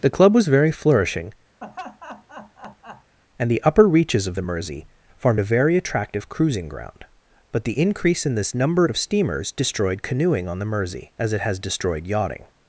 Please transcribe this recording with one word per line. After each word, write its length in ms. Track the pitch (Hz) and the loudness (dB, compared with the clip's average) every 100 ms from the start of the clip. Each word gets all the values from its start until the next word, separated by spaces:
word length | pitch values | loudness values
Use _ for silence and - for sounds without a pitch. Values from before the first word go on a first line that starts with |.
The 80 | 135 | 0
club 240 | - 190 | 6 6
was 140 | 233 180 | 6 4
very 240 | 135 156 | 4 2
flourishing, 640 | - 151 123 90 - 87 - _ _ 220 359 320 208 320 - _ 285 202 _ 214 - - - _ _ _ - | 2 2 4 2 -4 -10 -16 _ _ -16 -14 -14 -16 -20 -20 _ -20 -20 _ -20 -20 -20 -20 _ _ _ -6
and 100 | 117 | -2
the 120 | 117 | 2
upper 260 | 156 180 214 | 4 6 6
reaches 380 | 160 165 107 95 | 6 4 0 0
of 100 | |
the 80 | 90 | -4
Mersey 460 | 90 85 82 73 - _ _ | -4 -6 -6 -12 -16 _ _
formed 260 | _ 127 110 | _ 0 2
a 40 | |
very 340 | 101 117 147 180 | 2 2 4 2
attractive 520 | - 120 104 104 - | 0 -6 -4 -6 -8
cruising 400 | - 160 110 78 | -2 0 0 -6
ground; 360 | 64 57 _ - _ _ _ _ | -12 -14 _ -20 _ _ _ _
but 140 | 117 | -6
the 140 | - - | -4 0
increase 460 | 180 202 - 175 | 0 2 0 0
in 100 | 151 | -2
this 200 | 113 98 | -2 -2
number 300 | 123 139 170 | -2 0 2
of 120 | 170 - | 2 0
steamers 540 | - 208 165 71 82 | -2 0 0 -2 -6
destroyed 500 | - 135 - 95 95 | -4 -4 0 -2 -2
canoeing 480 | - 127 175 120 90 | -4 0 0 0 -2
on 100 | 90 | -6
the 60 | |
Mersey 460 | 104 107 90 95 - - | -4 -4 -4 -8 -14 -6
as 140 | 113 | -2
it 80 | 107 | -2
has 180 | 113 92 | -2 -4
destroyed 480 | 95 - 92 80 87 | -6 -4 -4 -4 -4
yachting. 380 | 104 92 - - _ | -4 -4 -6 -14 _